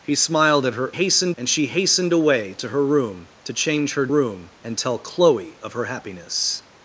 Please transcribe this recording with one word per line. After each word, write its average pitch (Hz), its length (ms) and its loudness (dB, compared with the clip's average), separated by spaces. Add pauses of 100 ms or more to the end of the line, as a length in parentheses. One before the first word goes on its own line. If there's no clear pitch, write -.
He 147 120 0
smiled 151 500 2
at 123 100 0
her 127 180 -4
hastened, 180 460 0
and 123 120 -6
she 147 180 0
hastened 175 460 0
away 135 420 2
to 123 140 -8
her 139 160 0
room 113 440 0 (160)
to 117 80 -8
change 147 420 -2
her 139 120 0
room 113 440 0 (120)
and 113 140 -6
tell 120 200 -2
Chloe 123 640 2
of 107 120 -12
her 117 120 -4
happiness. - 800 -6 (200)